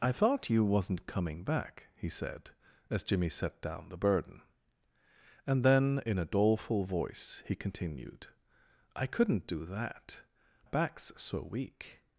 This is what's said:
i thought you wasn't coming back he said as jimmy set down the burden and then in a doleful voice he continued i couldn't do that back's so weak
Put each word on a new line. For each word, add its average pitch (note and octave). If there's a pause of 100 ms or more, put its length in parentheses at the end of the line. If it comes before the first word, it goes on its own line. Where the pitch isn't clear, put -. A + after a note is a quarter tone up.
i B2+
thought B3+
you A2
wasn't G2
coming E2+
back -
he E2+
said - (380)
as G2+
jimmy F2+
set -
down E2
the F2
burden G2 (1040)
and C3+
then C3+
in G#2+
a F2
doleful G#2+
voice -
he G2
continued - (680)
i -
couldn't F#3+
do D#2+
that - (420)
back's -
so -
weak - (180)